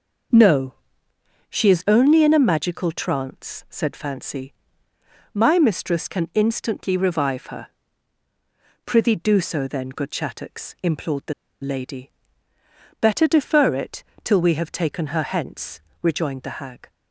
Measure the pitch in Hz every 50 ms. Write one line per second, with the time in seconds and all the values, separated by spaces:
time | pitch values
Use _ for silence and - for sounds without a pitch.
0 | _ _ _ _ _ _ - 226 226 190 156 135 135 131 _ _ _ _ _ _
1 | _ _ _ _ _ _ _ _ _ _ - - - 202 185 170 - - 208 233
2 | 254 285 311 320 311 302 320 302 277 214 - - - 180 170 - - 170 165 -
3 | - - 156 139 131 131 - _ - - - - - _ - - 175 143 - -
4 | - 143 135 131 - - - 135 131 135 _ _ _ _ _ _ _ _ _ _
5 | _ _ _ _ _ _ _ 202 220 269 339 359 320 226 180 - - - 175 165
6 | - - - 196 165 170 _ 220 214 226 226 - - - 202 - - 202 185 180
7 | 190 185 165 160 143 139 131 127 - - 135 123 120 - _ _ _ _ _ _
8 | _ _ _ _ _ _ _ _ _ _ _ _ _ _ _ _ _ - - 233
9 | 208 240 220 170 _ 214 214 196 - - - 151 135 131 - 135 127 131 131 -
10 | 143 - - - 160 131 - - - - _ - - - - _ - 175 160 -
11 | - 170 147 139 _ - 147 _ _ _ _ _ 139 139 139 131 127 - 139 131
12 | 127 _ _ _ _ _ _ _ _ _ _ _ _ _ _ _ - _ _ _
13 | - 220 202 - 320 302 - 311 - - - 302 277 180 131 135 - - - -
14 | _ _ _ - _ - 214 185 165 175 160 143 170 - - - 175 147 - -
15 | 160 139 151 165 151 - - 180 135 - - - - - - - _ _ _ _
16 | - 170 156 - 170 143 135 131 - 135 - - 143 131 123 117 - _ _ _
17 | _ _